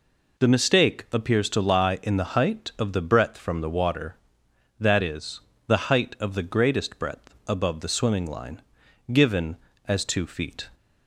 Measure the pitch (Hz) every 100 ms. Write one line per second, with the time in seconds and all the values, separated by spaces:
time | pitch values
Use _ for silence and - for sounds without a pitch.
0 | _ _ _ _ 123 123 - 190 143 -
1 | - 117 113 113 101 110 98 92 92 95
2 | - 98 90 120 156 226 - - 104 95
3 | 85 113 104 - - 85 80 85 90 78
4 | 78 - _ _ _ _ _ _ 107 101
5 | 87 76 - - _ _ - 107 - 131
6 | - - 104 98 87 110 127 127 - -
7 | 78 - - _ - 95 92 80 82 -
8 | 117 101 82 53 62 - _ _ _ _
9 | - 127 139 95 80 87 _ _ - 98
10 | - 98 82 - 80 - - _ _ _